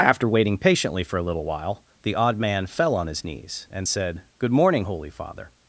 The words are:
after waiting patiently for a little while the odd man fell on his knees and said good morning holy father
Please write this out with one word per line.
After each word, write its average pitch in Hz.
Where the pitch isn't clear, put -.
after 131
waiting 107
patiently 95
for 92
a 87
little 82
while 78
the 107
odd 113
man 101
fell 160
on 85
his 76
knees -
and 95
said 90
good 120
morning 143
holy 82
father -